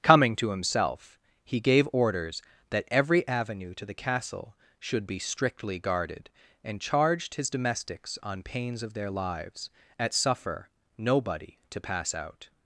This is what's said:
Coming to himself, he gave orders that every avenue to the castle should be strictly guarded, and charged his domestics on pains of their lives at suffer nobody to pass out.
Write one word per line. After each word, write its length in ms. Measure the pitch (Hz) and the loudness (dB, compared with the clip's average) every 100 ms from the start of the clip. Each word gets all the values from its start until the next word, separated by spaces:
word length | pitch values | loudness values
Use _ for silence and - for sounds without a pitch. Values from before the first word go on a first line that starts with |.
Coming 340 | - 156 123 110 | 10 10 8 2
to 120 | 113 | -2
himself, 680 | 95 87 117 80 64 - _ _ _ | -2 -2 0 0 -2 -14 _ _ _
he 160 | - 123 | -6 0
gave 280 | 131 131 143 | 6 6 6
orders 500 | 127 117 92 82 - - _ _ | 4 2 2 -4 -8 -14 _ _
that 160 | 104 - | -4 2
every 380 | 127 143 170 - | 2 4 2 2
avenue 460 | 123 110 101 90 | -2 -2 -6 -8
to 100 | 87 | -10
the 80 | 101 | -10
castle 600 | 101 131 127 - 98 - _ _ _ | -6 -4 -4 -4 -10 -12 _ _ _
should 260 | - 117 | -4 -4
be 140 | 101 95 | -2 -6
strictly 580 | - - 127 - 104 92 | -6 -2 -2 -2 -8 -4
guarded, 520 | 98 90 82 - - _ _ _ | -2 -2 -2 -8 -16 _ _ _
and 180 | - 104 | -10 -8
charged 540 | - 147 156 170 - | 0 2 4 2 -4
his 140 | - 135 | -6 -4
domestics 680 | 131 123 117 - 87 - - | -2 -2 -4 -6 -12 -10 -10
on 200 | 104 95 | -8 -10
pains 400 | - 123 123 120 | -8 -6 -6 -6
of 100 | 110 | -8
their 180 | 107 101 | -6 -4
lives 600 | 98 92 82 87 - - _ _ - | -2 -2 -4 -8 -12 -16 _ _ -4
at 140 | 117 | -2
suffer 560 | - 135 123 95 80 - _ _ - | 0 0 0 -2 -8 -10 _ _ -4
nobody 600 | 113 139 107 78 - _ _ | 2 2 2 -6 -8 _ _
to 100 | 104 | -10
pass 340 | - 92 82 | -6 -4 -4
out. 340 | 82 76 - - _ | -6 -10 -14 -20 _